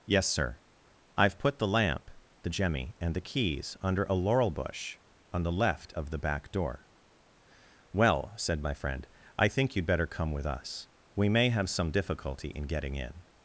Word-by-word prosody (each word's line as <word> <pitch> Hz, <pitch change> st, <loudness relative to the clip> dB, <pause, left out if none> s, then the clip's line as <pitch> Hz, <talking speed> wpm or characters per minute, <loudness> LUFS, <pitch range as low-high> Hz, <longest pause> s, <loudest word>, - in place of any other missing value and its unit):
"Yes, 95 Hz, -1 st, +5 dB
sir. 65 Hz, -6 st, +1 dB, 0.6 s
I've 100 Hz, 0 st, +6 dB
put 140 Hz, +5 st, +1 dB
the 110 Hz, -, +1 dB
lamp, 110 Hz, +1 st, +2 dB, 0.3 s
the 85 Hz, -, -3 dB
jemmy 80 Hz, -7 st, -1 dB
and 85 Hz, -1 st, -1 dB
the 90 Hz, -, -2 dB
keys 90 Hz, -, -2 dB
under 95 Hz, +1 st, +1 dB
a 95 Hz, -, +1 dB
laurel 110 Hz, +5 st, +4 dB
bush -, -, -6 dB, 0.3 s
on 90 Hz, -, -1 dB
the 85 Hz, 0 st, 0 dB
left 85 Hz, -, +1 dB
of 75 Hz, -, -5 dB
the 80 Hz, -, -4 dB
back 75 Hz, 0 st, -3 dB
door." -, -, -4 dB, 1.0 s
"Well," -, -, +4 dB
said 80 Hz, -3 st, -1 dB
my 75 Hz, -1 st, -2 dB
friend, 70 Hz, -2 st, -5 dB, 0.3 s
"I 105 Hz, -, +7 dB
think 135 Hz, +3 st, +1 dB
you'd 95 Hz, -5 st, -1 dB
better 85 Hz, -1 st, +3 dB
come 80 Hz, -1 st, -3 dB
with 70 Hz, +1 st, -4 dB
us. 65 Hz, -3 st, -6 dB, 0.3 s
We 100 Hz, +1 st, +4 dB
may 115 Hz, +3 st, +7 dB
have 100 Hz, -6 st, +1 dB
some 90 Hz, -5 st, 0 dB
difficulty 70 Hz, -1 st, -3 dB
in 75 Hz, -, -8 dB
getting 70 Hz, -2 st, -4 dB
in." 70 Hz, +6 st, -8 dB
85 Hz, 185 wpm, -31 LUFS, 75-100 Hz, 1.0 s, I